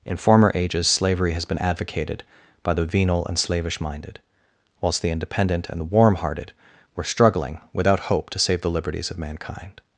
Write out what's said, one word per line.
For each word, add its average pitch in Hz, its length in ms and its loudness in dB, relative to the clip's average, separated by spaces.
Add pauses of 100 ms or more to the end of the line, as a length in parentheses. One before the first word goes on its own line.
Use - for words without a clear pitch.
In 90 120 -4
former 110 380 6
ages 87 320 -2
slavery 90 460 0
has 82 120 -4
been 90 140 -6
advocated 90 640 -4 (400)
by 87 100 0
the 82 120 0
venal 87 400 0
and 82 120 -4
slavish 85 420 -4
minded, 76 400 -8 (600)
whilst 87 220 0
the 90 80 -2
independent 87 600 -2
and 82 120 -8
the 80 60 -6
warm 104 320 6
hearted 76 360 -6 (420)
were 85 80 -6
struggling 80 560 2 (140)
without 95 280 2
hope - 300 -2
to - 80 -8
save 90 220 0
the 87 100 -2
liberties 80 400 -4
of 85 80 -10
mankind. 78 640 -12 (160)